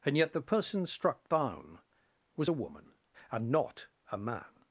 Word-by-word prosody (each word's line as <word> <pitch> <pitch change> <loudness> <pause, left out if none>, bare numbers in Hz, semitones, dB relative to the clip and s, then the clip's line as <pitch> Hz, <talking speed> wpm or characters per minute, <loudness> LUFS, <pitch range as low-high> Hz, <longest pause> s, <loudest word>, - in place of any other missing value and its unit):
And 145 +1 +3
yet 160 0 +6
the 165 - +1
person 205 0 +1
struck 180 +2 0
down 155 -7 0 0.5
was 155 +3 +3
a 175 - +5
woman, 160 - -7 0.4
and 115 +1 -2
not 155 +1 +1 0.2
a - - -3
man! - - -7
160 Hz, 165 wpm, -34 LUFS, 145-175 Hz, 0.5 s, yet